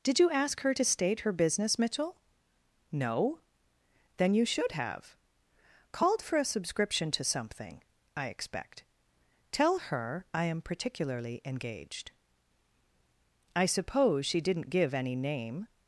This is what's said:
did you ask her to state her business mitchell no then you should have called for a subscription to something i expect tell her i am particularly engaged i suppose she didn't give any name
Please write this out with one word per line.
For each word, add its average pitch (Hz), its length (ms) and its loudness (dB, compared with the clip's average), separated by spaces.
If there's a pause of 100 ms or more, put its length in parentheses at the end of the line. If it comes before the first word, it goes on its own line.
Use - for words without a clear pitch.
did 262 160 2
you 349 120 8
ask 277 300 0
her 269 120 2
to 262 140 0
state 190 360 0
her 214 120 0
business 175 460 2
mitchell 294 380 -2 (760)
no 143 480 0 (800)
then 185 180 4
you 226 100 6
should - 280 0
have - 420 -6 (800)
called 392 280 4
for - 160 0
a 285 80 4
subscription 185 680 0
to - 100 -4
something 110 600 -6 (320)
i 139 120 -4
expect - 560 -8 (680)
tell 339 280 2
her 127 540 -6
i 170 120 0
am 165 160 -2
particularly 127 840 -6
engaged 117 680 -8 (1400)
i 180 100 4
suppose 180 600 2
she 170 160 0
didn't 170 280 0
give 170 240 2
any 127 220 -2
name 135 540 -4 (180)